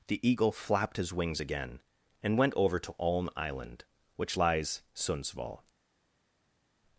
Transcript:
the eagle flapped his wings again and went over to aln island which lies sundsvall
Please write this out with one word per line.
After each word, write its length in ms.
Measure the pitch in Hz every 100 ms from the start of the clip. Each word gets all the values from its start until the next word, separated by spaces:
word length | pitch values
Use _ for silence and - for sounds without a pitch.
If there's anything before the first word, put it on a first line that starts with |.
| -
the 200 | 104 120
eagle 240 | 120 110
flapped 460 | - - 101 107 -
his 160 | 87
wings 280 | 87 85 78
again 400 | 73 71 65 - _ _ _ _
and 140 | 104 110
went 160 | 135 -
over 240 | 98 87
to 140 | -
aln 360 | - 85 90 90 -
island 480 | 76 67 60 60 - _ _ -
which 220 | 90
lies 480 | 92 85 80 78 - _
sundsvall 680 | - - 76 - - 58 57 _ _ _ _ _ _ _ _ _ _ _ _ _